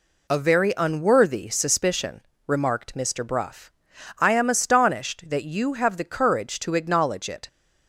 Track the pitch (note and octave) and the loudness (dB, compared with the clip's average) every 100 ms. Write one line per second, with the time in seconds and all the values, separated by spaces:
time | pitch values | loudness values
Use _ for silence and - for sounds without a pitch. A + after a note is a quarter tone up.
0 | _ _ _ D3 C#3+ E3 G3+ G3+ D#3 D#3 | _ _ _ 0 2 4 2 0 -2 0
1 | F3 C4 F#3 A#2+ G2+ - D3 - F3+ - | 4 6 4 0 -6 -4 -2 0 0 -2
2 | F2+ - _ _ - C#3+ C#3 A#2 - C3 | -8 -10 _ _ -4 0 0 -2 -6 -6
3 | B2+ - A#2 B2+ F#2 - - _ _ - | -6 -4 -2 -2 -4 -10 -20 _ _ -20
4 | - - F3+ A#3 A#3+ A#3+ - B3 A#3+ A#2+ | -20 0 2 4 2 0 2 4 4 0
5 | - - E3+ C#3+ D3 F3 C4 B3+ A#3+ F3 | -6 -12 -4 -4 -2 -4 -4 0 -2 -2
6 | - - B3+ B2+ G#2+ - - E3 D#3+ E3+ | -8 0 0 0 -4 -8 -2 -2 0 0
7 | D3 F#2+ - F2+ - _ _ _ | 0 -2 -10 -12 -16 _ _ _